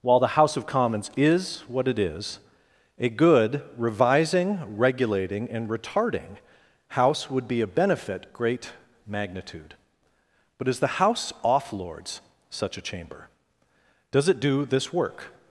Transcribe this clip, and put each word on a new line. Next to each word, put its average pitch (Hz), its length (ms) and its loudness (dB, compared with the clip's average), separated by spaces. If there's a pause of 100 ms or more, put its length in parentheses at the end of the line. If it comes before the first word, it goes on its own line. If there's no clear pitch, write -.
While 123 180 6
the 120 80 4
House 151 300 4
of 123 80 -6
Commons 113 500 0
is 165 520 0
what 127 200 -2
it 120 120 -2
is, 87 400 -4 (600)
a 123 100 0
good 131 520 4 (160)
revising, 135 1000 2
regulating 107 720 0
and 113 200 -8
retarding 110 680 -4 (520)
House - 400 0
would 131 180 -4
be 120 140 0
a 107 60 0
benefit 143 680 -2
great 120 380 -4 (360)
magnitude. 92 680 -10 (840)
But 127 100 -4
is 127 120 -2
the 139 80 2
House 208 440 0 (120)
off 131 280 0
Lords 87 500 -10 (280)
such - 280 -6
a - 40 -12
chamber? - 480 -14 (840)
Does 143 160 4
it 180 120 2
do 139 260 0
this 131 260 0
work? - 420 -4 (160)